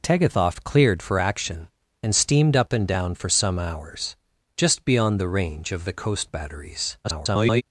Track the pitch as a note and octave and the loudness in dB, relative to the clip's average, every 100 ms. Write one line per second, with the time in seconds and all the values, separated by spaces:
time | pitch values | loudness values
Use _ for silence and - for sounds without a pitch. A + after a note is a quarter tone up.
0 | - F3 E3+ G#2+ F2 - - C#3+ C3+ F2 | 0 2 2 2 0 -2 0 4 4 2
1 | - F#2+ F#2 G#2 - E2+ E2 _ _ _ | -2 0 0 -2 -8 -10 -14 _ _ _
2 | A2+ G2+ - D3 D3+ C3+ A#2 A#2 F#2+ F#2 | -2 0 2 4 4 4 2 0 0 -2
3 | F2+ F2+ F#2+ - G2+ F2+ F2 D#2+ D#2 - | -2 -6 -2 0 0 -2 -4 -8 -12 -12
4 | - - _ _ _ - E3+ - - B2 | -12 -12 _ _ _ -2 0 0 2 2
5 | G#2+ G2+ F2+ G2 E2+ D2+ D#2+ F2+ F2 - | 4 4 2 2 -2 -6 -8 -6 -6 -6
6 | A2 G2+ - D#2 D2+ D2+ C#2+ - - - | -4 -4 -6 -8 -10 -12 -14 -8 -8 -6
7 | - - - G#2 A#2 A#2 - | -6 -4 0 2 2 2 0